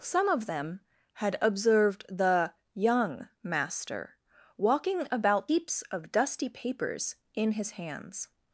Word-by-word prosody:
Some 395 Hz, -4 st, +2 dB
of 250 Hz, -, +1 dB
them 160 Hz, +3 st, -5 dB, 0.3 s
had 205 Hz, -3 st, -1 dB
observed 215 Hz, -1 st, +4 dB
the 185 Hz, -3 st, +3 dB, 0.2 s
"young 230 Hz, +3 st, +1 dB, 0.2 s
master" -, -, -3 dB, 0.4 s
walking 300 Hz, -, +2 dB
about 205 Hz, -5 st, +3 dB
heaps 330 Hz, +1 st, +1 dB
of 185 Hz, -4 st, -7 dB
dusty 260 Hz, +4 st, +1 dB
papers 260 Hz, -, -4 dB, 0.2 s
in 220 Hz, -1 st, +1 dB
his 210 Hz, 0 st, -3 dB
hands. 170 Hz, -8 st, -8 dB
220 Hz, 120 wpm, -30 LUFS, 195-260 Hz, 0.4 s, observed